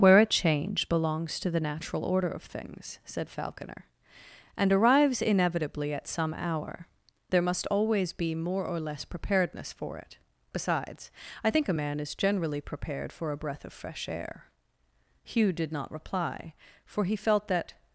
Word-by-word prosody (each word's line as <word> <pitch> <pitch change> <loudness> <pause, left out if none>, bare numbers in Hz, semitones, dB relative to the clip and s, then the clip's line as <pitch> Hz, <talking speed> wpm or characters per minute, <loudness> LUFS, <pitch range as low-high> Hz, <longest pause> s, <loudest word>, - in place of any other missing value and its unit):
"Where 190 0 +12
a 215 - +10
change 175 0 +2
belongs 160 -1 0
to 180 - 0
the 165 - +2
natural 155 0 -3
order 185 -2 +1
of - - -7
things," - - -11
said - - -5
Falconer, - - -9 0.7
"and 195 -1 +4
arrives 255 +5 +6
inevitably 170 -7 +1
at 145 - -6
some 160 -1 -1
hour, 165 +1 -4 0.4
there 180 -1 +5
must 180 +1 0
always 205 -3 +2
be 165 -2 -2
more 180 +4 -2
or 170 -2 -2
less 150 -2 -5
preparedness 185 +1 -1
for - - -8
it. - - -17 0.4
Besides, - - -3 0.3
I 220 - +4
think 305 +4 +2
a - - +2
man 145 -2 -2
is 150 0 -4
generally 170 -7 +1
prepared 145 0 -6
for 155 -3 -4
a - - -4
breath 145 -1 -6
of - - -11
fresh - - -8
air." - - -7 0.8
Hugh 215 -6 +2
did 160 -1 -3
not 145 -3 -4
reply, 165 +1 -4 0.3
for 210 -2 -2
he 215 +4 +1
felt 210 0 +2
that 180 -3 0
170 Hz, 165 wpm, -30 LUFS, 155-195 Hz, 0.8 s, Where